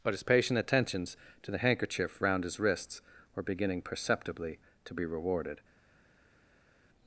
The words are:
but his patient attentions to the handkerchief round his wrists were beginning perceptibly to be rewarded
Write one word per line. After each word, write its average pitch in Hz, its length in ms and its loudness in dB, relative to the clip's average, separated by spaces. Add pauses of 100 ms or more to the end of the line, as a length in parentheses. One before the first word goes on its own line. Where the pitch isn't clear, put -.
but 110 100 2
his 95 100 -8
patient 123 360 4
attentions 107 600 0 (260)
to - 80 -8
the 101 60 -2
handkerchief 110 640 0
round 95 240 2
his 85 140 -8
wrists 101 420 0 (340)
were 98 80 -4
beginning 92 380 -2
perceptibly - 760 -4 (260)
to - 80 -14
be 85 120 -2
rewarded 82 540 -2 (1500)